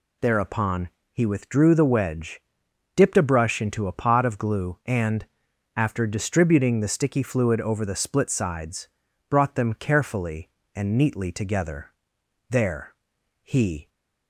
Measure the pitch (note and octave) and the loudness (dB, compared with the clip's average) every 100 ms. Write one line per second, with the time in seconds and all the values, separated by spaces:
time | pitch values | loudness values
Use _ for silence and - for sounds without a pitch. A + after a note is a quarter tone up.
0 | _ _ B2 A2 F#2 - G2+ F2+ F2 _ | _ _ 0 0 0 -2 -2 -2 -6 _
1 | _ - A2+ G2+ - C3 D#3+ D#3+ D3 A#2+ | _ -4 -2 -4 -2 4 4 6 4 2
2 | F#2 D#2+ E2 - _ _ _ _ _ - | 0 -6 -12 -16 _ _ _ _ _ 2
3 | G3 G3+ C3+ C3 A2+ - G#2 A2 G2 - | 4 4 4 2 2 0 -4 -2 -6 -2
4 | A#2+ A#2+ B2 G#2 G#2+ G#2 F2+ F2 - B2 | 2 4 2 -2 -2 -2 -4 -8 -4 -2
5 | A2 A2 - _ _ _ _ - A2 - | 0 -2 -6 _ _ _ _ -4 -2 -2
6 | A2+ G#2 - E3 E3+ D#3+ B2+ A#2 G#2 - | -2 -2 -2 2 4 4 4 0 -2 -2
7 | C#3 C#3+ B2 B2+ A#2+ A2+ A2 A2 G2+ F#2 | -2 -2 -2 0 2 2 0 -2 -4 -4
8 | - C#3 B2+ - F#2 E2 D#2+ - - _ | -2 -2 -2 -4 -4 -6 -10 -12 -16 _
9 | _ _ _ C#3+ C#3 - A#2 A2 - D3 | _ _ _ 2 2 0 -2 -4 0 0
10 | C3 G#2 E2+ D#2 - _ _ G2+ G2+ A2+ | 0 -6 -6 -8 -14 _ _ -6 -2 2
11 | D3 F#2+ F#2 - G2 G2+ D#2+ D2 - _ | 0 0 -8 -6 -4 -4 -4 -10 -14 _
12 | _ _ _ _ _ B2 G2+ D#2+ - _ | _ _ _ _ _ -2 0 -4 -14 _
13 | _ _ _ _ _ C3+ G#2 D2+ - _ | _ _ _ _ _ 0 0 -2 -12 _
14 | _ _ | _ _